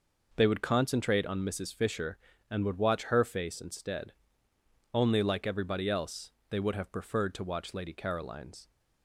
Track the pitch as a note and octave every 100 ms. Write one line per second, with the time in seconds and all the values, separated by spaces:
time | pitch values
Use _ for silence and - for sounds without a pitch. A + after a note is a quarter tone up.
0 | _ _ _ - A2 G#2+ - A#2+ C3 B2+
1 | A#2 G2+ F#2+ F#2+ F#2+ - F#2 - A2+ -
2 | D#2+ - - _ _ A2 G2+ F#2 A2 A2
3 | - A#2+ A#2 F#2+ E2+ - F#2 - - F2+
4 | - _ _ _ _ _ _ _ _ A#2+
5 | A#2+ A2 G2+ F#2+ G#2+ G2 F#2 F#2 G2 G2
6 | D#2 - - _ _ G#2 G2+ G2+ F#2 F#2+
7 | - A2 G2+ - F#2 F2 - F#2+ F2 D#2+
8 | F#2+ E2+ D2 C2 B1+ - - _ _ _